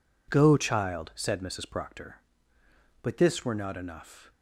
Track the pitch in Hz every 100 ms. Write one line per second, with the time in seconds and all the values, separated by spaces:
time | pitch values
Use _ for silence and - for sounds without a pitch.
0 | _ _ _ 143 151 143 - 113 95 85
1 | 80 - - 95 92 - - 92 73 -
2 | 80 - _ _ _ _ _ _ _ _
3 | 123 - 170 - 131 107 98 92 90 80
4 | - - - _